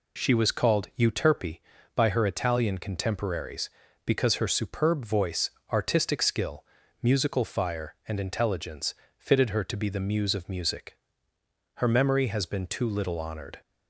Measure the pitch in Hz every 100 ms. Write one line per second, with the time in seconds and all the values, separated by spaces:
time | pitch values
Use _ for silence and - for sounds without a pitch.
0 | _ - - 117 110 - 120 107 - -
1 | 117 - 156 151 82 80 _ - _ -
2 | 113 104 104 - 123 123 113 95 - 92
3 | 113 104 98 85 67 69 - _ _ _
4 | - 110 123 - 104 - 110 - 156 160
5 | 110 107 92 - - _ _ 110 - 165
6 | - - - - 85 73 _ _ _ _
7 | 117 135 135 131 113 - 90 82 76 _
8 | - 101 95 - 117 90 85 76 - -
9 | _ _ - 135 123 104 98 104 101 95
10 | 98 107 101 98 87 92 85 - - _
11 | _ _ _ _ _ _ _ - 120 120
12 | 139 135 127 107 92 98 92 - 120 101
13 | 95 85 80 80 71 - _ _